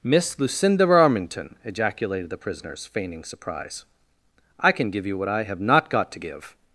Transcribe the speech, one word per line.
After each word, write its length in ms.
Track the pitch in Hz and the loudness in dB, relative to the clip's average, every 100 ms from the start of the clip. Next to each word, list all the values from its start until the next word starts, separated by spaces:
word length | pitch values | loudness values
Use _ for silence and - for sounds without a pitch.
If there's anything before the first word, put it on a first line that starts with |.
Miss 360 | 123 160 175 - | 4 2 2 -4
Lucinda 480 | 135 - 196 190 185 | -4 2 2 4 6
Armington!" 680 | 175 156 113 85 - 73 - | 6 6 4 -2 -8 -12 -12
ejaculated 680 | 113 98 110 - 107 95 85 | -10 -2 -2 -2 -4 -4 -6
the 80 | 95 | -8
prisoners, 480 | 104 78 80 - - | -8 -8 -10 -14 -8
feigning 380 | 110 92 82 | -8 -8 -10
surprise." 640 | - - - 78 - - _ _ _ _ _ _ _ - | -14 -12 -10 -10 -10 -14 _ _ _ _ _ _ _ 0
I 120 | 175 | 2
can 180 | 185 117 | 2 -2
give 160 | 101 98 | -2 -4
you 120 | 95 | -4
what 120 | 98 | -2
I 160 | 107 | -2
have 160 | 104 92 | -4 -4
not 280 | 104 147 - | 4 4 4
got 220 | 120 92 | -2 -2
to 60 | - | -6
give." 400 | 85 73 - _ _ | -12 -12 -18 _ _